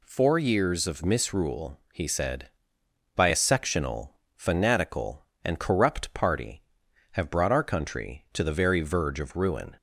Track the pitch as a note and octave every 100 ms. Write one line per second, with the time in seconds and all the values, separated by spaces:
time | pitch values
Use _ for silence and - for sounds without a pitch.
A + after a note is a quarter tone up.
0 | _ - C3+ E3 C#3 G#2 F#2 E2+ F2 D2+
1 | E2+ A#2+ - G2 D#2 B1 D2 C#2+ _ -
2 | D2 - C2 C2 - _ _ _ _ _
3 | _ - F2+ F#2 - C3 - E2+ C2+ A1
4 | A1 _ _ _ - E2+ G#2+ A#2 E2+ -
5 | G#1+ - _ _ - E2 - F#2+ C3 -
6 | - - F2+ C#2+ A1+ - _ _ _ _
7 | _ - F2 E2+ F#2 C3+ D3+ E2+ D2 B1
8 | G1+ C2+ _ - D#2 D#2 F#2 F#2 D2+ F2
9 | D2+ C#2 C#2+ E2+ F#2+ C2 G1+ -